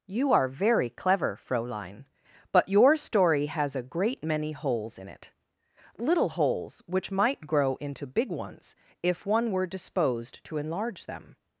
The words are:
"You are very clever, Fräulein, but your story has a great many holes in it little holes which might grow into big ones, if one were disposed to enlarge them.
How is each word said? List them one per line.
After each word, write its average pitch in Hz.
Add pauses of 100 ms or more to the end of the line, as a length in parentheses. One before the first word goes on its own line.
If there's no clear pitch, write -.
"You 247
are 139
very 156
clever, 170
Fräulein, 117 (460)
but -
your 240
story 165
has 147
a 131
great 185
many 156
holes 120
in 95
it - (680)
little 262
holes 131
which 185
might 202
grow 143
into 143
big 220
ones, 110 (280)
if 175
one 220
were 185
disposed 143
to 156
enlarge 175
them. - (240)